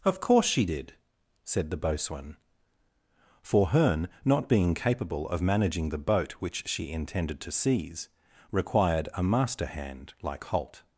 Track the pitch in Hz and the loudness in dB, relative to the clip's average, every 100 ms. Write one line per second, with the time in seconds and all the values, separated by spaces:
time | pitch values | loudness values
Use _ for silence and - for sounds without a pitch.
0 | 196 185 - 240 - - 92 73 65 - | 0 0 4 6 6 2 0 -2 -6 -18
1 | _ _ _ _ - 104 78 80 80 76 | _ _ _ _ -4 -2 -2 -2 -2 -2
2 | - 76 71 - _ _ _ _ _ _ | -4 -8 -12 -16 _ _ _ _ _ _
3 | _ _ _ _ - 107 90 147 147 80 | _ _ _ _ 2 4 4 4 4 2
4 | 85 - 131 139 - 110 87 82 120 123 | -4 -2 2 2 4 4 4 2 0 -2
5 | 90 76 76 85 92 104 98 82 78 73 | -4 -6 -4 -2 2 2 2 0 -4 -4
6 | 73 104 78 - 87 - - - 76 80 | 0 0 0 -6 -8 -6 -8 -8 -6 -6
7 | 78 92 80 71 - - 135 123 78 82 | -4 -4 -4 -4 -8 -2 0 0 -2 -12
8 | - _ _ _ - 98 - 113 90 80 | -16 _ _ _ -4 -2 2 2 4 2
9 | 78 - 92 117 135 - 76 76 71 67 | -2 -2 2 2 0 -4 -6 -6 -10 -12
10 | 69 - 80 71 - 90 65 - _ | -18 -10 -8 -8 -4 -4 -4 -14 _